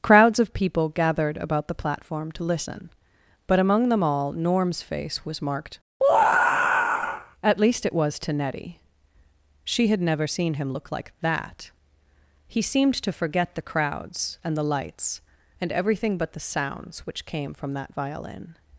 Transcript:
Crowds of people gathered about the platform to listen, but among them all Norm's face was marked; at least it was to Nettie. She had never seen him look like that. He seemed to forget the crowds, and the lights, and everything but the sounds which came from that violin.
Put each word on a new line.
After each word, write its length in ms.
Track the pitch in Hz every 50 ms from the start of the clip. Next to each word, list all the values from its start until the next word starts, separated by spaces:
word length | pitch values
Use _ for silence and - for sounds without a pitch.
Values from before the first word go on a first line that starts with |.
Crowds 380 | - - 214 208 220 233 214 -
of 140 | 226 - _
people 360 | - 196 175 - 170 160 156
gathered 480 | 156 - 165 160 160 165 156 151 151
about 300 | - - 156 156 151 151
the 80 | - 170
platform 560 | - - 156 143 - - - 160 156 156 160
to 120 | 160 - 170
listen, 460 | 165 170 165 - - - - - 170 - _ _ _ _ _ _ _ _ _ _
but 140 | - 185 185
among 300 | 185 190 202 220 247 247
them 120 | 233 208
all 300 | 175 151 143 143 143 143
Norm's 500 | - 165 165 175 180 185 185 180 175 -
face 420 | - - - - - 151 - - -
was 200 | 156 156 - 151
marked; 360 | 143 143 139 - - - - _ _ _ _ 523 554 - - - - - - - - - - - - - - - - - - - - - - - - _ _ -
at 160 | 214 - -
least 260 | 214 233 247 - -
it 80 | - -
was 240 | 165 151 151 -
to 160 | - - - 151
Nettie. 460 | 147 143 135 - - - 175 170 _ _ _ _ _ _ _ _ _ _ _ _ _ _ _ _ _ _
She 260 | - - - 240 208
had 120 | 214 190
never 240 | 175 165 160 147 156
seen 300 | 151 - - 175 165 151
him 180 | 143 143 135
look 180 | 127 123 _ -
like 220 | 147 - - - _ _
that. 520 | - 160 160 - - - - - - - _ _ _ _ _ _ _ _ _ _ _ _ _ _ _
He 140 | - - 226
seemed 320 | 208 - - 269 277 277 247
to 160 | - - 202
forget 440 | 170 - 170 156 151 180 175 - _
the 60 | 165
crowds, 760 | - - - 160 151 143 151 - - - - - - - - _
and 140 | - 165 156
the 80 | 151 151
lights, 560 | 147 147 139 85 80 - - - - - - _ _ _ _ _ _ _ -
and 100 | 185 170
everything 480 | - - 180 208 220 - - 220 196
but 140 | 170 165 -
the 80 | - 156
sounds 680 | - - - 156 143 143 - - - - - - -
which 200 | - - - -
came 280 | - - 156 143 147 151
from 200 | - - 139 139
that 200 | 139 135 - -
violin. 640 | 143 139 139 151 - - - - - - 170 160 _ _ _ -